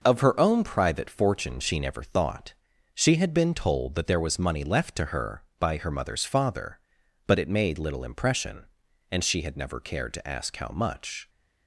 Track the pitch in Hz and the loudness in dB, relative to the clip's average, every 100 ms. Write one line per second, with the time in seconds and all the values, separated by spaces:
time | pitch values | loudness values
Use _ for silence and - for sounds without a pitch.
0 | - 123 135 - 185 233 208 - 90 78 | 4 6 4 6 4 4 2 2 2 2
1 | - - 101 101 - - - 80 67 58 | -6 2 2 2 -4 -4 -2 -2 -2 -6
2 | - 95 73 - - _ _ _ _ - | -2 0 0 -4 -14 _ _ _ _ 2
3 | - 160 185 160 170 165 90 67 64 85 | 4 4 4 2 2 2 0 0 0 -4
4 | - 87 80 - 90 76 71 113 - - | 0 2 2 0 0 0 0 0 0 -4
5 | 80 73 53 52 - _ 85 78 85 69 | -4 -2 -6 -10 -18 _ 0 0 -4 -4
6 | 65 55 - 135 135 - - - _ _ | -4 -6 0 0 0 -4 -10 -14 _ _
7 | _ _ - 98 76 104 101 80 78 67 | _ _ 2 2 4 2 2 0 -4 -4
8 | 62 62 127 135 - - - _ _ _ | -8 -2 0 0 -4 -10 -20 _ _ _
9 | _ 92 - 90 78 69 67 62 - 73 | _ -2 0 0 -2 -6 -6 -8 -6 -6
10 | 60 - - 65 - - 57 73 107 - | -6 -8 -6 -6 -6 -8 -8 -2 -4 -4
11 | - - - _ _ _ | -10 -12 -14 _ _ _